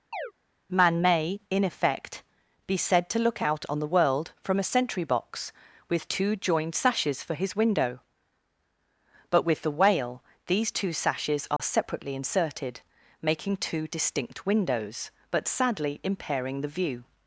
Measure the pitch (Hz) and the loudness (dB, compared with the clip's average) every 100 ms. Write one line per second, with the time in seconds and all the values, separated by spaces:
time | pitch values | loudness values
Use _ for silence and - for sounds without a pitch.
0 | _ 906 539 _ _ _ _ 185 180 170 | _ -10 -10 _ _ _ _ 4 4 4
1 | 180 170 156 202 _ 196 190 - 151 131 | 4 4 0 -6 _ 0 0 2 0 0
2 | - - _ _ _ _ - 190 - 180 | -8 -16 _ _ _ _ -4 -2 4 2
3 | 175 226 233 - 151 156 - 151 151 180 | 2 0 0 0 -2 -2 -2 -4 2 4
4 | 151 135 165 - - 196 185 254 254 - | 4 2 -2 -10 -2 0 2 0 0 -4
5 | 160 120 - - - - - - _ 170 | 0 0 -2 -12 -12 -14 -20 -20 _ -4
6 | - - 202 214 - 165 160 - 254 240 | -2 0 0 0 2 0 0 2 2 2
7 | 151 135 - 131 190 196 226 185 123 127 | -2 -2 -6 -4 -2 2 2 2 0 -4
8 | _ _ _ _ _ _ _ _ _ _ | _ _ _ _ _ _ _ _ _ _
9 | _ - _ 120 151 156 156 147 196 175 | _ -20 _ 2 4 0 0 4 4 4
10 | 123 123 _ _ - 196 226 - 185 160 | -2 -8 _ _ 0 0 0 -2 -2 0
11 | 160 131 - 147 - 147 - - - - | -2 -2 -2 -2 -2 -4 0 0 0 -6
12 | 143 135 135 190 160 - 131 120 _ _ | -4 -6 -2 0 0 -4 -8 -8 _ _
13 | _ _ 156 160 196 196 - 160 156 160 | _ _ -2 0 -2 -2 -2 -4 -4 -4
14 | - - 127 - - 220 165 120 107 110 | -2 -4 -6 -6 0 2 2 0 -2 -8
15 | - _ _ 175 - - 254 208 147 - | -12 _ _ -4 -2 0 0 0 -4 -2
16 | 190 196 - 139 127 139 147 151 175 123 | -4 -4 -2 -2 -2 -4 -4 -2 -2 -4
17 | 123 _ | -10 _